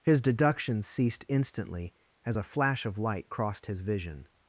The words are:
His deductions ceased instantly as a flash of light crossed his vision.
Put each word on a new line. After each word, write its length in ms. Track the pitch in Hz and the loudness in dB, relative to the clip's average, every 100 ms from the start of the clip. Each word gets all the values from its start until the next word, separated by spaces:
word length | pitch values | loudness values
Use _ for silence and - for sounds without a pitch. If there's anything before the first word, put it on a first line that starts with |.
His 180 | - 151 | 6 6
deductions 640 | 131 117 147 - - 110 104 | 4 4 4 2 -2 -2 -2
ceased 380 | - 120 - - | 0 0 0 0
instantly 640 | 139 135 - 101 87 87 _ _ _ | 0 2 -2 -6 -6 -8 _ _ _
as 120 | 117 110 | -4 -2
a 80 | |
flash 420 | 98 147 139 131 113 | -2 0 0 0 -4
of 120 | 101 | -2
light 300 | 110 98 - | -2 -2 -6
crossed 380 | - 104 98 - | -4 -2 -4 -6
his 160 | 95 | -6
vision. 480 | 95 104 85 71 65 _ | -2 -2 -4 -10 -16 _